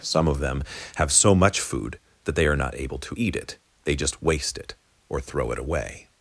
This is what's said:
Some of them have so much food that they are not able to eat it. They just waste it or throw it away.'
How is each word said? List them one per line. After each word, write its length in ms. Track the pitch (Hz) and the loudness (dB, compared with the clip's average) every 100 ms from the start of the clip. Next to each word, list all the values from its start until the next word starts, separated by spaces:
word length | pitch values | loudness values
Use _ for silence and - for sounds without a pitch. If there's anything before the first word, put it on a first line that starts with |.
Some 260 | - 82 80 | 0 2 2
of 120 | 69 | 0
them 240 | 69 67 69 - - | -2 -4 -6 -12 -12
have 160 | - 76 | -2 2
so 220 | - 107 | 6 6
much 260 | 95 98 - | 8 6 4
food 380 | - 60 55 - _ _ | -4 -4 -6 -10 _ _
that 100 | - | -2
they 120 | 78 76 | 2 2
are 100 | 71 | 2
not 180 | 67 | -2
able 220 | 67 67 - | -4 -8 -8
to 160 | - | -8
eat 220 | - 117 - | -2 -2 -2
it. 220 | - - _ _ | -8 -16 _ _
They 100 | - | -2
just 280 | 71 73 - | 0 0 0
waste 360 | 80 76 - - | 0 0 -2 -8
it 160 | - - _ _ _ | -12 -16 _ _ _
or 120 | 71 | -6
throw 320 | - 73 58 | -4 -4 -2
it 80 | 58 | -4
away.' 500 | 65 80 50 - - _ | -2 -4 -4 -12 -20 _